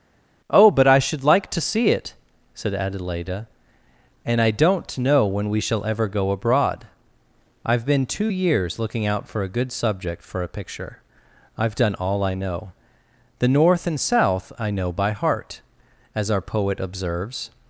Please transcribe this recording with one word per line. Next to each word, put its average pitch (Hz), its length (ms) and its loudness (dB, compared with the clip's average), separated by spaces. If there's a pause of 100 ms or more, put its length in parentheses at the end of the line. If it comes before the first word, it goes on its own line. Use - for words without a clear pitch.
(500)
"Oh, 196 220 8
but 131 160 4
I 135 120 8
should 135 240 -4
like 170 280 4
to 170 100 -4
see 226 280 0
it!" - 260 -2 (380)
said 98 200 -4
Adelaida; 92 760 -4 (800)
"and 117 160 0
I 113 100 4
don't 156 460 0
know 131 280 4
when 101 220 -2
we 107 140 0
shall 104 240 -4
ever 107 240 0
go 98 220 0
abroad. 117 560 0 (760)
I've 117 200 0
been 139 200 2
two - 220 -4
years 175 540 0
looking 113 260 -4
out 104 240 -2
for 107 140 -4
a 95 120 -6
good 123 160 -2
subject 92 540 -4
for 92 180 -4
a 87 60 -4
picture. - 540 -12 (560)
I've 113 160 0
done 107 180 2
all 98 300 -2
I 95 100 0
know. 95 400 -6 (680)
'The 127 100 2
North 165 360 4
and 160 160 -4
South 110 560 0
I 110 140 -2
know 92 200 -2
by 98 200 -2
heart,' 113 500 -4 (540)
as 107 160 -2
our 101 100 2
poet 98 400 -2
observes. 92 680 -6 (180)